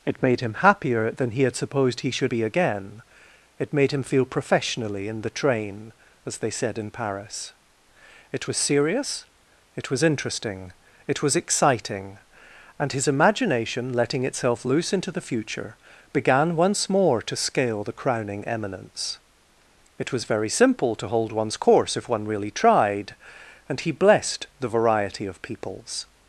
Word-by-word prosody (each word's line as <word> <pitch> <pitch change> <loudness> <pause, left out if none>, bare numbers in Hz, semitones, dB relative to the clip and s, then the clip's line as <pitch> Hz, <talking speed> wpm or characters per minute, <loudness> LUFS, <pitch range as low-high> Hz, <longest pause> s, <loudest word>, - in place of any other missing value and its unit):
It - - -4
made 125 -1 +3
him 115 -3 -4
happier 130 - +4
than 130 -4 -3
he 135 +5 +1
had 125 - +2
supposed 130 -4 0
he 135 - -2
should 125 +2 -1
be 120 -3 -1
again; 110 - -1 0.6
it - - -5
made 140 -2 +3
him 140 -2 -1
feel 130 0 +2
professionally 100 -2 -1
in 110 0 -7
the 115 - -4
train, 110 -4 -2 0.3
as - - -7
they - - -4
said - - -3
in 105 -1 -7
Paris; 105 -2 -7 0.8
it - - -6
was - - -3
serious, 220 - +1 0.5
it - - -8
was 135 - 0
interesting, 115 - -1 0.3
it - - -2
was 145 +1 +3
exciting, 105 - +1 0.6
and 145 -2 -2
his 135 0 0
imagination, 145 - +2
letting 120 +2 0
itself 125 -2 -1
loose 150 +10 +1
into 190 -1 -1
the 180 - -6
future, 115 -6 -6 0.4
began 155 +6 +3
once 190 +5 +2
more 190 -3 +4
to - - -6
scale 115 -8 0
the 115 - -7
crowning 110 -7 -3
eminence. 105 -5 -6 0.8
It - - -5
was - - -2
very 110 0 -1
simple 245 - +4
to - - -7
hold 115 -1 -1
one's 110 0 -2
course - - +5
if - - -6
one 105 - -2
really 105 -1 -4
tried, 105 - +3 0.5
and - - -4
he 165 - -2
blessed 200 +5 +4
the 125 - -3
variety 110 -3 +1
of 95 - -11
peoples. - - -9
120 Hz, 160 wpm, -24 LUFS, 110-145 Hz, 0.8 s, course